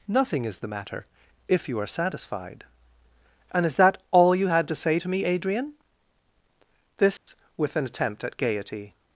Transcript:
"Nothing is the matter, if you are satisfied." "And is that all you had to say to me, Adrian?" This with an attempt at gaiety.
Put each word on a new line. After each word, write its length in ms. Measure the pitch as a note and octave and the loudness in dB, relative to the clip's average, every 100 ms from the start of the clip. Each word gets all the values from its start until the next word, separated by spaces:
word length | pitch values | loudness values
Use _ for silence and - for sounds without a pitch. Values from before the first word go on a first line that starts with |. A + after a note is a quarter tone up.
| - | 0
"Nothing 380 | A3+ C4 C#3+ | 0 0 -2
is 140 | A2 F#2+ | -4 -6
the 80 | G#2+ | -8
matter, 380 | G#2 G2 G#2+ - _ _ _ - | -8 -8 -12 -12 _ _ _ -2
if 220 | F3+ - | -2 -2
you 100 | A2+ | -4
are 80 | G#2 | -4
satisfied." 760 | - F3+ - - G2 F2+ - - _ _ _ _ _ _ _ _ | -4 -4 -6 -8 -8 -10 -16 -20 _ _ _ _ _ _ _ _
"And 140 | F3+ | -2
is 100 | E3+ | 0
that 240 | C3+ F#3+ F#3+ _ | 6 6 4 _
all 260 | F3+ F3 | 6 6
you 120 | F#3 F#3+ | 4 2
had 200 | E3 D#3+ | 2 0
to 60 | |
say 220 | D3+ E3 | -2 0
to 140 | E3 F3+ | 0 0
me, 180 | F#3+ | -2
Adrian?" 480 | F3+ F3+ F#3+ G#3 D4 D4 _ _ _ _ _ _ _ _ _ _ _ - | 0 -2 -2 -4 -6 -12 _ _ _ _ _ _ _ _ _ _ _ 2
This 360 | G3 - - - _ - | 2 2 -10 -18 _ -4
with 200 | D3 D#3 | -2 0
an 80 | |
attempt 380 | C3 - B2+ G#2 | -4 -2 -4 -2
at 140 | B2 - | -10 -4
gaiety. 560 | B2+ G#2 G2 G#2+ G2+ _ _ | -2 -2 -6 -10 -12 _ _